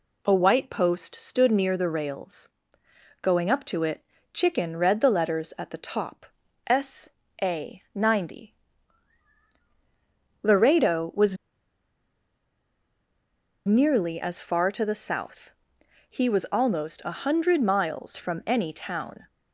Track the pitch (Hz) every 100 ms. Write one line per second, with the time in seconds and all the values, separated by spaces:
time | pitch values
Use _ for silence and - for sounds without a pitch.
0 | _ _ - 190 185 254 - - 180 175
1 | - - - - 254 208 190 185 180 156
2 | 147 135 - - - _ _ _ _ _
3 | _ _ 190 175 175 - - 170 160 -
4 | _ _ _ - 349 - 170 165 180 214
5 | 269 185 165 160 156 - 170 160 - 233
6 | 156 - - _ _ _ - 262 277 -
7 | - _ _ - 190 165 143 185 _ 202
8 | 220 220 165 - - _ _ _ _ _
9 | _ _ _ _ _ _ _ _ _ _
10 | _ _ _ _ 208 196 233 330 190 165
11 | 165 - 208 190 _ _ _ _ _ _
12 | _ _ _ _ _ _ _ _ _ _
13 | _ _ _ _ _ _ 196 220 294 254
14 | 170 165 175 - - 170 185 202 208 214
15 | - 147 - - - _ _ _ _ _
16 | _ - 247 202 - 214 254 165 156 -
17 | - 165 269 330 330 339 208 196 165 -
18 | - - - 165 - 247 160 - - 170
19 | 87 - - _ _